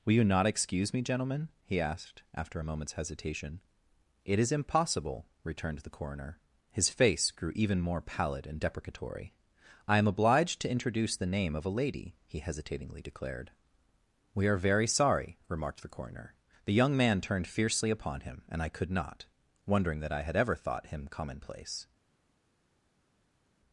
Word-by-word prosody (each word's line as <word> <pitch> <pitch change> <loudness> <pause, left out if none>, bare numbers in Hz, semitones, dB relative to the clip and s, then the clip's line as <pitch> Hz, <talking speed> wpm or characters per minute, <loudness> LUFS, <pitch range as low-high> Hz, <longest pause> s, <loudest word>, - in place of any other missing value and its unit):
"Will 105 - +4
you 120 +1 +7
not 95 -1 +5
excuse 100 -1 +1
me, 125 0 0
gentlemen?" 130 +4 -2
he 95 - -1
asked, 80 -2 -5
after - - -7
a 85 - -4
moment's 75 -2 -5
hesitation. 80 +2 -6 0.6
"It 100 +2 +2
is 120 +5 +4
impossible," 160 +3 +1 0.2
returned 80 -3 -6
the 75 - -14
coroner. 70 +2 -10 0.3
His - - +5
face - - +5
grew 80 - -5
even 105 -4 +2
more 85 -1 -1
pallid 70 -2 -3
and 75 0 -9
deprecatory. - - -6 0.6
"I 105 0 +7
am 105 - +5
obliged 115 - +5
to - - -1
introduce 115 -2 0
the 95 - -3
name 95 -3 0
of 75 +3 -5
a 95 +1 -2
lady," 130 +2 -3
he - - -9
hesitatingly - - -8
declared. 65 -1 -9 0.8
"We 100 -1 +2
are 105 0 +5
very 100 +4 +4
sorry," 115 -9 +4
remarked 75 -4 -5
the - - -12
coroner. - - -13 0.3
The 105 +3 +3
young 135 +3 +6
man 115 -7 +5
turned 90 -3 -2
fiercely 110 0 +2
upon 80 -11 -3
him, - - -13
and 80 0 -4
I 80 - -2
could - - -5
not - - -4 0.4
wondering 95 -6 +2
that 75 -1 -5
I 75 - -2
had 80 +3 -4
ever - - +4
thought - - -5
him 70 -2 -10
commonplace. 70 -3 -9
95 Hz, 165 wpm, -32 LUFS, 80-110 Hz, 0.8 s, you